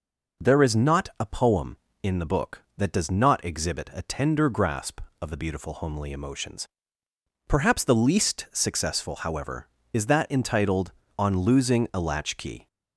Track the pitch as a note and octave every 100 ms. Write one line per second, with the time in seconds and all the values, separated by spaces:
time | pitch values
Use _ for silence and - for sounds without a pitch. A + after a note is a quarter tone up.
0 | _ _ _ _ G#2 C#3 C3+ A2 C3+ E3+
1 | - _ G#2+ - B2 F#2+ B1+ - _ _
2 | G2 F#2 D#2 F2+ - - _ - G2+ G2+
3 | D#2+ F#2 C3+ C3 F2 D2+ E2+ D#2 - -
4 | - - D3 D3+ D3+ G#2+ F2+ C#2 - -
5 | - _ D#2 D#2 D#2+ D#2 E2 D#2 E2 D2+
6 | D2 C#2 C#2+ C#2 - - - _ _ _
7 | _ _ _ _ - D3 F#3 B3 - A#2
8 | B2 F3+ - - - - - - E2 -
9 | - D2 E2 D2+ C2+ B1 - _ _ A#2
10 | G#2+ D3 - C3+ A#2 A2 G2+ F#2+ F#2 _
11 | _ - G2+ F#2+ F#2 C3 B2 A#2 A#2+ F#2+
12 | D#2+ D2 - - - A1+ _ _ _